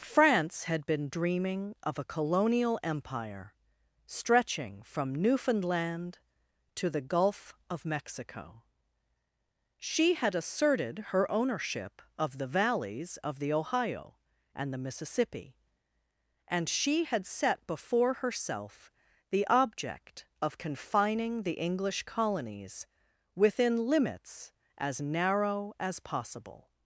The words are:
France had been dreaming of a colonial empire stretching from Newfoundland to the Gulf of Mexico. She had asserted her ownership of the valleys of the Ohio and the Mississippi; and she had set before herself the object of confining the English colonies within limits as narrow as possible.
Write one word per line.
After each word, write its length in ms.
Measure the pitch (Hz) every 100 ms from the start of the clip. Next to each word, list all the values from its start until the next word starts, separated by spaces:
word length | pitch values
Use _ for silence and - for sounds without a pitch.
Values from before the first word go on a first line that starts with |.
France 600 | - - 302 214 160 -
had 220 | - 160
been 240 | - 156 143
dreaming 640 | 165 175 180 185 190 202 -
of 160 | - 151
a 100 | 135
colonial 720 | - 151 180 220 240 240 226
empire 680 | 165 151 - 127 110 98 95 _ _ _ _ _ -
stretching 720 | - - 240 - - 113 101
from 340 | - - 135
Newfoundland 1000 | 139 208 262 - 220 180 175 170 170 175 - _ _ _ _ _
to 140 | - 180
the 120 | 147
Gulf 520 | 135 175 196 - - - _
of 160 | 170
Mexico. 800 | 160 151 - - 117 - - 113 _ _ _ _ _ _ _ _ _ _ _ _
She 380 | - - 330
had 200 | 339 226
asserted 720 | 180 - - 302 254 117 170 214
her 220 | 185 202
ownership 680 | 214 262 226 - 117 98 - - -
of 220 | 151 131
the 80 | 131
valleys 680 | 165 220 226 104 110 175 -
of 220 | - 139
the 140 | 143
Ohio 640 | 151 156 247 233 98 - _ _ _ _
and 180 | - 139
the 100 | 131
Mississippi; 720 | 131 - 156 - 226 131 127 _ _ _ _ _ _ _ _ _ _
and 200 | 175 165
she 380 | - 285 311
had 200 | 320 220
set 400 | 185 - 262 196
before 500 | - 165 - 233 240
herself 760 | 254 247 - - 110 104 - - _ _ _ _
the 180 | 196 196
object 800 | 247 262 - 127 - - - - _
of 160 | 151 -
confining 840 | 160 139 - 208 208 220 226 233
the 160 | 190 -
English 440 | 170 185 196 -
colonies 840 | - - 220 190 117 101 95 - - _ _ _ _
within 520 | - 208 - 240 233 226
limits 640 | 311 196 92 - - - _ _ -
as 200 | 143 135
narrow 760 | 147 160 180 202 208 202 202 -
as 200 | 185 180
possible. 720 | - 143 113 120 - 117 _ _